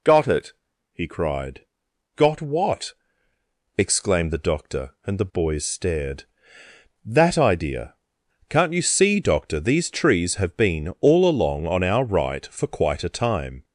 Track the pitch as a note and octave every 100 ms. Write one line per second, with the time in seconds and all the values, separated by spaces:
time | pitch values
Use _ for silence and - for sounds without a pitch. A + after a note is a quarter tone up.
0 | - D#3 C#3 D#2+ - _ _ _ _ -
1 | G#2+ - D#2+ C#2+ C2+ C2 _ _ _ _
2 | _ - D3+ D#3 D3+ D3+ G3 - - _
3 | _ _ _ _ _ _ _ - F#2+ -
4 | G#2 F2+ D#2+ D#2 F2+ D2+ _ C#2 C2 _
5 | - G2 G2 - D#2+ D2+ - - F#2 D#2+
6 | C#2 C#2 _ _ _ - - - _ _
7 | G#2+ B2 E3+ F3+ B2+ E2+ D#2 B1+ B1 _
8 | _ _ _ _ _ D3 E3+ F3 - -
9 | G3 G3+ - D2+ - D#2 E2+ D#3 - -
10 | E3 F#2 F2 - F#2 - G#2+ D#2+ D2+ -
11 | C#3 E3+ F#3 C#3 D2+ C#2+ E2 F2+ F2+ A2+
12 | B2+ F2+ C2 C#2 - - - - D#2+ D2
13 | F2 - A#2+ G2 C2+ C2 _